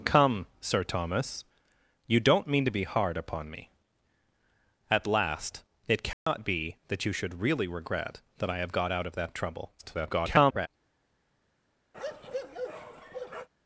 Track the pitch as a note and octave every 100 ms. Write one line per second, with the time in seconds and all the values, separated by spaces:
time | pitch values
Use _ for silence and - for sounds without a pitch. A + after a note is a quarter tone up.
0 | - D3+ C#3 G#2+ F2 _ - G#2 F2+ F#2
1 | E2+ G2 - - - _ _ _ _ _
2 | - A#2 A#2 F#3 - C#3+ B2+ G2+ F#2 A#2
3 | F#2+ E2 - E2 D2+ D#2+ - _ _ _
4 | _ _ _ _ _ _ _ _ _ G#2+
5 | G#2 G#2 F2 D2+ - - _ _ - A2
6 | - - D#3+ - G#2+ F2 D#2+ - _ G2
7 | G#2 F#2+ F#2 F2 A2+ D3+ F#2 E2+ E2 F2+
8 | - - _ _ F#2+ F2+ F2+ F#2 F2 F2+
9 | F2 F2+ E2+ - F2 D#2+ - _ - E2+
10 | D#2 F2 E2 - C#3+ G#2 E2+ _ _ _
11 | _ _ _ _ _ _ _ _ _ -
12 | D5 - - C5+ A#4 - B4+ D#5 - -
13 | - B4 B4 B4 B4+ _